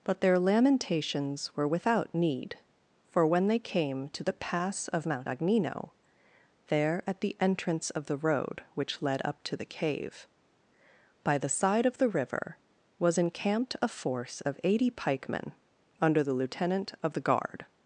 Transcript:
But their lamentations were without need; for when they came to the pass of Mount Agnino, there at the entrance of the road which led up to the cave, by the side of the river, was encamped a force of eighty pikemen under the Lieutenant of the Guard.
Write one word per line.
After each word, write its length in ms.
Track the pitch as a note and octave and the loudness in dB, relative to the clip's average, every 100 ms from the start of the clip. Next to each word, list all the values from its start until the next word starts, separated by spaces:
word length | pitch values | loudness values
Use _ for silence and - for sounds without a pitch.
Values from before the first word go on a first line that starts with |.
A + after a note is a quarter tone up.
But 180 | - F#3 | -2 2
their 180 | F#3+ F3+ | 4 6
lamentations 1160 | F#3 G#3+ C4 C4 - E3 D3+ D3 C#3 C#3+ - | 6 6 6 4 2 -2 0 -2 -2 -4 -8
were 120 | - D3 | -2 0
without 460 | E3+ A3+ A3+ - | 2 2 2 0
need; 440 | E3 E3+ B2+ - - _ _ _ _ _ | 0 0 0 -6 -14 _ _ _ _ _
for 180 | F3+ | 2
when 220 | D#3+ F3 G3 | 4 4 2
they 120 | A3+ | 0
came 500 | - F3+ D3 C3 C#3+ | 0 -2 0 -4 -8
to 140 | - | -6
the 100 | F3 | -6
pass 540 | - - F3 F#3 - - | -6 -4 -2 -2 -6 -4
of 180 | E3+ | -4
Mount 220 | D#3+ C3 | -2 -4
Agnino, 680 | C3+ C3 E3 A3+ D3+ - - _ _ _ _ _ _ _ _ | -4 -2 2 2 0 -4 -12 _ _ _ _ _ _ _ _
there 340 | D3+ D3+ F3 | 0 2 0
at 160 | - F#3 | -4 -4
the 140 | G3+ - | -4 0
entrance 500 | F#3+ F#3+ - E3 - | 0 2 0 -2 -2
of 140 | - | -6
the 120 | C#3+ C#3+ | -4 -2
road 460 | D#3 C3+ - - - | 2 0 -2 -8 -10
which 280 | - C#3 - | -6 -6 -2
led 180 | C#3+ C3+ | -2 -2
up 180 | - - | -4 -6
to 120 | - C3 | -8 -8
the 80 | |
cave, 640 | - - D#3+ C3+ - - - _ _ _ _ _ _ _ _ _ | -10 -4 -4 -2 -8 -12 -20 _ _ _ _ _ _ _ _ _
by 140 | - C#3+ | 0 0
the 120 | C#3 | 0
side 380 | - F#3+ G#3+ B3 | 0 2 2 0
of 100 | - | 0
the 120 | B3+ | 0
river, 500 | F3 B2 - - - _ _ _ _ | 0 -2 -4 -8 -14 _ _ _ _
was 200 | E3+ E3+ | 2 4
encamped 560 | E3+ - G3+ G#3+ B3+ - | 0 0 0 0 -2 -2
a 80 | A#3 | -4
force 520 | - D3 B2+ B2 - | -2 -4 -4 -6 -6
of 180 | D3+ C3+ | -6 -2
eighty 280 | F3+ A3 B3 | 0 2 0
pikemen 600 | - - C3+ - - - - _ _ _ _ | 0 -2 -2 -4 -6 -6 -14 _ _ _ _
under 220 | D#3+ D3+ | 4 4
the 120 | C#3+ | 2
Lieutenant 580 | C3 C3 - F3 F#3+ F#3+ - | 0 -2 -2 0 0 -4 -4
of 120 | D#3+ | -4
the 80 | D3 | -2
Guard. 460 | C3+ B2 - - - _ | 2 0 0 -10 -18 _